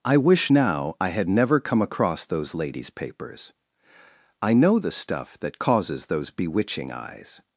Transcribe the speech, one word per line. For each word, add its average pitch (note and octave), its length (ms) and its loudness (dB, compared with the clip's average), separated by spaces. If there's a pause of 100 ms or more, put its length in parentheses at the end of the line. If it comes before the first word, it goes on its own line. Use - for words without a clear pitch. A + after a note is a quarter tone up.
I C3+ 140 4
wish E3+ 340 4
now F2 520 4
I F#2+ 80 0
had F#2 200 -2
never A#2+ 300 4
come A2+ 240 0
across F#2 420 -2
those D#2 300 -6
ladies' C#2+ 360 -6
papers. - 600 -14 (880)
I A2 140 2
know F3 240 6
the G2+ 140 -4
stuff - 480 -8
that D2+ 180 -8
causes E2+ 480 -2
those D2+ 240 -4
bewitching E2+ 640 -4
eyes. - 500 -16 (140)